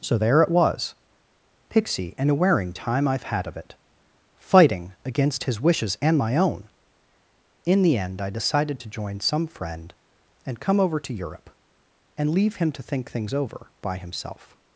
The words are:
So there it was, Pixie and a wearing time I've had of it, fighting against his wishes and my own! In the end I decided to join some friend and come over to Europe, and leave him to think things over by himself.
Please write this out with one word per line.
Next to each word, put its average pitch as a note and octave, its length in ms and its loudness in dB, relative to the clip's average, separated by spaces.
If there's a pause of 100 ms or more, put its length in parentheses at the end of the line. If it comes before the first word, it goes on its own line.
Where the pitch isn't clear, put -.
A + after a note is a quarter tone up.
So - 160 0
there A#2 240 4
it D#3+ 80 4
was, E3+ 460 0 (720)
Pixie F#2+ 480 0
and C#3 120 2
a D3 60 4
wearing C#3+ 380 0
time C3 360 -2
I've C3+ 160 -2
had - 220 -4
of F#2 100 -10
it, - 200 -12 (600)
fighting G#2 580 4 (100)
against C3+ 400 -2
his A2+ 160 -2
wishes C3 420 0
and D#3 160 4
my A#2+ 200 2
own! C#3 340 0 (920)
In F#3+ 180 4
the D#3 160 4
end F#2 240 -4
I G2 80 -2
decided D3 500 -2
to A2 100 -14
join G2+ 320 -6
some D#3+ 260 -2
friend E2 480 -10 (500)
and B2 160 -8
come G3 180 2
over E3 220 2
to - 120 -10
Europe, F2+ 380 -8 (680)
and D3+ 140 0
leave G3+ 260 0
him E3 160 2
to - 100 -12
think C3 280 -6
things A2+ 240 -4
over - 360 -6 (100)
by F#2+ 160 -4
himself. - 600 -12 (180)